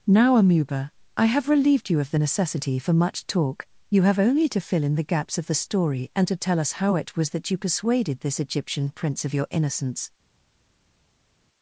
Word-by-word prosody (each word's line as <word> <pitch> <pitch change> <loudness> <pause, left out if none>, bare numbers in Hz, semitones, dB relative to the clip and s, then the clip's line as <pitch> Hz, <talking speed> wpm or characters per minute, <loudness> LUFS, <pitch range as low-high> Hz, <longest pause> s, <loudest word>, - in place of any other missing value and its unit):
Now, 235 +6 +7
Amuba, 150 - +3 0.2
I 225 - +4
have 270 +4 0
relieved 285 -6 +3
you 160 - +3
of 140 -2 -3
the 155 - -1
necessity 150 -3 0
for 150 +7 -1
much 170 +2 +1
talk; 150 -8 -2 0.2
you 195 -2 +4
have 200 +1 +4
only 265 +11 +3
to 200 - -1
fill 170 -3 -2
in 145 +1 0
the 160 - 0
gaps 155 0 -2
of 170 -2 -5
the 160 - -2
story 145 -6 -1
and 190 -1 +3
to 195 - -1
tell 180 -2 0
us 150 - -2
how 195 0 +2
it 160 - -5
was 160 -2 0
that 170 +3 -5
you 190 - +1
persuaded 200 - -1
this 145 -1 -3
Egyptian 140 -1 -3
prince 150 -1 -4
of 145 0 -4
your 140 0 -1
innocence." 140 -5 -3
165 Hz, 200 wpm, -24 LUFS, 145-195 Hz, 0.2 s, Now